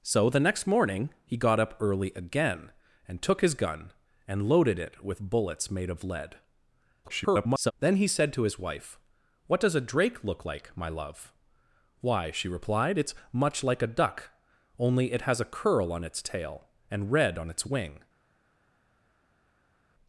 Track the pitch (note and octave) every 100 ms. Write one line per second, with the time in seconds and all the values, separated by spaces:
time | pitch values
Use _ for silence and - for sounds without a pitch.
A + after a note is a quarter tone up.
0 | - A#2 A2 C#3 D#3+ G#3+ - G#3+ D#3+ F#2+
1 | C#3 _ _ A#2 A#2 A2 A2 - G#2 F#2+
2 | F#2+ - F2 C#3+ D3+ E2+ D2+ _ _ _
3 | - F2+ - F#3+ F3 C#3 F#2 D#2 F2+ _
4 | _ _ - G2 G2+ E3+ C3+ F2 E2 -
5 | G2+ - G2 A#2 F#2+ D#2+ - F#2+ F2+ E2+
6 | F#2 E2+ D2 - _ _ _ _ _ _
7 | - - - F3 A#2+ C3 A#2+ - D3 G3
8 | G3+ - D3+ C#3 G#2+ - F2+ C#2+ - -
9 | _ _ _ _ - F#3 G#3 D#3+ A#2+ C#3+
10 | A3 A#3+ G#2 F2 D#2+ D2 - - E2 D#2+
11 | D2 D#2 - _ _ _ _ _ _ _
12 | B2 G#2+ E2 - F#2 F2 - G#2+ C#3 G3
13 | C#3+ - - B2 C#3+ - C3 B2 A#2 A2+
14 | C3 - - _ _ _ _ - B2 B2+
15 | B2+ A#2+ - A#2 A2+ - G#3+ C#3+ F2 E2+
16 | E2 - - F#2+ D#2 C#2+ _ _ _ G2+
17 | G2+ D3 B2 E2+ E2 - - C3+ E2+ C#2+
18 | _ _ _ _ _ _ _ _ _ _
19 | _ _ _ _ _ _ _ _ _ _